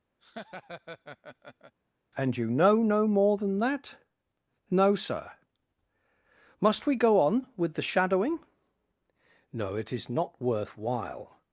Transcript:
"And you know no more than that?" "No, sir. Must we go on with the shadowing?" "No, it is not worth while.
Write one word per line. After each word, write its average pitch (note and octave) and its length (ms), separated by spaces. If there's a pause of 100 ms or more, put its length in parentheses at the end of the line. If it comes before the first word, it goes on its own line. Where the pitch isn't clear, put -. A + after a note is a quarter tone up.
(2250)
"And C3 220
you A2+ 120
know G3 320
no G#3+ 260
more G3+ 300
than G3 200
that?" C4 400 (720)
"No, G3 260
sir. - 360 (1300)
Must G#3+ 260
we C#4+ 100
go A3 240
on G3 360
with E3 180
the F3 80
shadowing?" F#3+ 580 (1120)
"No, G2+ 240
it G#2+ 160
is A#2 160
not D3+ 320
worth A2+ 380
while. G#2 580 (160)